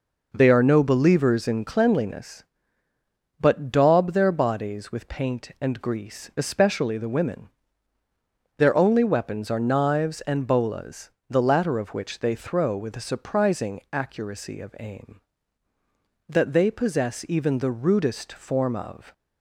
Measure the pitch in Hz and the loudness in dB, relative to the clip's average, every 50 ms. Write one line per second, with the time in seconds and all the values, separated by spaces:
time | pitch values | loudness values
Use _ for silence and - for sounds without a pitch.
0 | _ _ _ _ _ _ - 120 135 127 123 123 123 135 147 151 143 139 131 127 | _ _ _ _ _ _ 2 4 6 6 8 6 6 6 6 4 4 4 2 4
1 | 139 170 185 160 139 127 117 113 - 120 113 113 107 - - 226 226 240 220 147 | 4 4 4 4 4 2 2 0 0 -2 -4 -4 -6 -4 0 2 2 4 2 2
2 | 110 98 - - - - - - _ _ _ _ _ _ _ _ _ _ _ _ | -2 -4 -8 -12 -14 -16 -20 -20 _ _ _ _ _ _ _ _ _ _ _ _
3 | _ _ _ _ _ _ _ _ - 147 - - 147 123 - 143 139 156 165 180 | _ _ _ _ _ _ _ _ 2 2 2 2 -6 -2 2 4 6 6 6 6
4 | 180 175 170 196 196 190 175 151 131 117 110 101 107 104 104 104 104 - - 113 | 4 2 0 2 2 2 2 2 0 0 0 -4 -6 -8 -8 -10 -10 -8 -10 -10
5 | - _ - - 135 127 123 120 - - - _ 135 131 123 117 - 123 117 110 | -10 _ -8 -4 -4 -4 -4 -6 -10 -16 -10 _ -4 -4 -4 -4 -4 -4 -4 -4
6 | 101 107 - - - - _ - 120 - - - 196 202 - - 147 113 110 110 | -6 -12 -16 -18 -20 -10 _ -6 -6 -6 2 2 2 2 2 -2 -4 -4 -4 -6
7 | 113 113 117 151 175 127 - - 107 - _ _ _ _ _ _ _ _ _ _ | -6 -4 -2 -2 -2 -2 -4 -10 -16 -20 _ _ _ _ _ _ _ _ _ _
8 | _ _ _ _ _ _ _ _ _ _ _ - 147 143 - 147 175 208 226 240 | _ _ _ _ _ _ _ _ _ _ _ 2 2 4 4 4 4 4 4 2
9 | 240 220 165 117 - - 104 107 104 - 117 113 117 120 131 139 143 143 147 151 | 2 2 0 -2 -2 -4 -8 -8 -4 -4 -2 -2 0 0 2 2 2 2 2 0
10 | 160 160 156 - - - 143 143 135 117 131 123 117 110 - 90 - - - - | -2 -4 -6 -8 -6 -4 -4 -4 0 0 0 0 0 -2 -6 -8 -12 -14 -16 -18
11 | - _ _ _ _ _ 131 131 123 127 139 160 180 175 131 113 104 - - 107 | -20 _ _ _ _ _ 0 2 4 4 2 2 2 0 -2 -4 -4 -6 -8 -8
12 | 101 - - - - 120 117 - - - - 180 165 120 101 98 107 113 107 120 | -8 -8 -8 -4 -2 -2 -2 -4 -6 -4 -2 -2 0 0 -2 -4 -6 -8 -10 -10
13 | - - - 123 _ - - 208 208 202 180 - 117 101 98 - _ _ - 143 | -8 -8 -8 -8 _ -4 -2 0 2 2 0 0 -4 -6 -6 -10 _ _ -6 -6
14 | 131 _ - - 110 101 101 98 - - 104 101 98 98 - - 110 107 98 - | -6 _ -8 -10 -8 -8 -10 -12 -12 -12 -12 -12 -12 -14 -14 -14 -14 -12 -14 -14
15 | - - - _ _ _ _ _ _ _ _ _ _ _ _ _ _ _ _ _ | -18 -20 -20 _ _ _ _ _ _ _ _ _ _ _ _ _ _ _ _ _
16 | _ _ _ _ _ - 143 165 - 135 139 165 185 214 214 - 247 220 147 156 | _ _ _ _ _ -2 0 0 0 2 2 2 2 2 0 -2 -4 -2 0 0
17 | 127 120 - - - - 175 160 135 156 139 123 135 131 120 113 123 170 202 208 | -2 -2 -4 -10 -8 -4 -4 -2 0 0 -2 0 -2 -4 -4 -2 0 2 2 2
18 | 165 123 110 - - - - - - - 135 131 131 127 120 104 - - - - | 0 -2 -4 -6 -14 -18 -20 -20 -8 -4 -2 -2 0 -2 -2 -6 -8 -12 -14 -18
19 | - - _ _ _ _ _ _ | -20 -20 _ _ _ _ _ _